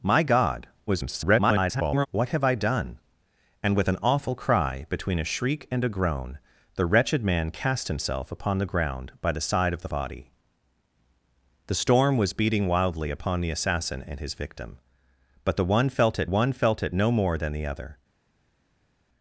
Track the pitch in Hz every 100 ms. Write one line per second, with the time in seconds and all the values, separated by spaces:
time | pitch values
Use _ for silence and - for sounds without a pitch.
0 | 95 123 147 120 95 58 - _ - 92
1 | 64 - 82 110 101 98 92 131 76 139
2 | 143 101 127 156 131 123 104 127 65 58
3 | _ _ _ _ _ _ 104 101 95 92
4 | 107 139 - 127 - 110 69 65 73 90
5 | - 85 78 - 123 147 - 123 120 95
6 | 90 69 64 - _ _ _ - 85 107
7 | 127 143 101 85 80 - 135 131 - 76
8 | - 67 - - 104 95 98 87 76 65
9 | 65 - 85 76 - 95 90 85 - 73
10 | 67 69 - _ _ _ _ _ _ _
11 | _ _ _ _ _ _ - 95 - 123
12 | 139 131 98 - 107 104 95 87 92 80
13 | 76 71 - 90 85 78 95 85 - 67
14 | 65 69 71 - 71 - 57 55 _ _
15 | _ _ _ _ - 87 90 107 135 -
16 | 113 - 82 98 127 131 117 110 82 90
17 | 110 117 92 82 76 76 73 69 65 -
18 | _ _ _ _ _ _ _ _ _ _
19 | _ _